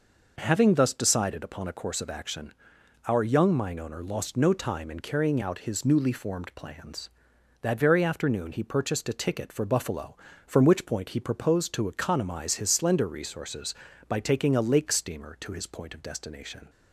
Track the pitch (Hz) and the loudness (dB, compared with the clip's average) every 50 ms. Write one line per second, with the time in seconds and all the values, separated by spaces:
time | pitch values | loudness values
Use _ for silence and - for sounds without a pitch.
0 | _ _ _ _ _ _ _ - - - 160 190 233 214 180 139 131 123 - - | _ _ _ _ _ _ _ -8 0 0 4 6 6 6 6 6 4 2 2 0
1 | 120 - - 120 104 95 85 82 - - - - 95 90 - - - 95 - - | 2 2 2 2 0 -2 -4 -8 -10 -10 -8 -8 -8 -8 -8 -6 -8 -6 -6 -6
2 | - 80 78 78 78 - - - 73 73 - _ - - _ _ _ _ _ _ | -8 -8 -10 -10 -8 -10 -10 -10 -10 -14 -18 _ -20 -20 _ _ _ _ _ _
3 | _ - 117 120 110 113 127 147 170 202 180 131 107 92 87 82 80 78 78 85 | _ 0 2 2 2 4 4 4 6 6 4 2 0 -2 -6 -8 -8 -10 -10 -10
4 | 87 90 101 107 - - - 123 139 175 190 190 - 131 95 78 80 80 78 82 | -8 -6 -4 -4 -6 -2 0 2 4 4 2 2 -2 -4 -4 -4 -6 -10 -10 -12
5 | - - - 147 151 156 147 127 101 92 90 - - 120 107 - - 127 151 151 | -8 -4 -2 0 2 2 2 0 0 -2 -6 -6 -6 -6 -6 0 2 4 4 4
6 | 135 131 120 - - 107 95 90 87 - _ - - 76 76 - - 76 78 - | 4 0 -2 -2 -6 -8 -8 -8 -10 -12 _ -14 -14 -14 -14 -16 -18 -14 -14 -14
7 | - - _ _ _ _ _ _ _ _ _ _ - 113 117 113 147 151 165 175 | -14 -14 _ _ _ _ _ _ _ _ _ _ -4 -2 0 4 4 6 6 6
8 | 175 165 160 - - 147 113 98 82 85 85 113 110 _ - 139 135 - 117 - | 4 0 0 0 0 0 0 0 -2 -6 -6 -6 -6 _ 0 -2 0 0 -4 -4
9 | - - - - - - - - - - - - 107 104 127 120 - - 95 73 | -4 -6 -6 -2 -2 -4 -2 -4 -10 -8 -6 -6 0 2 2 2 2 -2 -6 -6
10 | - - - - - - - - _ - - 139 131 156 185 - - - 117 98 | -8 -12 -16 -20 -20 -20 -20 -20 _ 4 6 8 8 8 8 6 2 -4 -4 -4
11 | 95 - - 120 - - 113 - - 160 165 175 165 - - - 110 92 - - | -4 -4 -6 -4 -4 -4 -4 0 2 2 2 2 0 -2 -4 -4 -4 -4 -4 -4
12 | - - 180 143 104 90 87 82 76 85 - - 104 - - - 165 170 185 160 | -2 0 0 0 0 -2 -6 -6 -4 -4 -4 -2 0 0 0 2 4 2 4 2
13 | 113 85 76 76 76 - - 82 71 - - 73 71 - - - - - - - | 2 -2 -2 -8 -10 -10 -10 -10 -10 -10 -10 -8 -8 -10 -10 -10 -16 -20 -20 -20
14 | - _ 110 107 - - 139 135 - 143 135 123 113 113 135 151 147 - - - | -6 _ -4 -2 2 2 2 2 4 2 4 4 4 4 4 2 4 2 -4 -2
15 | - - 80 73 73 76 76 _ - - 92 85 - - - - 85 78 - 80 | -2 -4 -10 -10 -12 -16 -16 _ -12 -10 -10 -10 -10 -10 -12 -12 -12 -12 -14 -14
16 | - 76 76 - - 80 73 69 71 - - - - - _ _ _ _ | -12 -12 -10 -10 -10 -12 -14 -14 -14 -16 -16 -16 -18 -20 _ _ _ _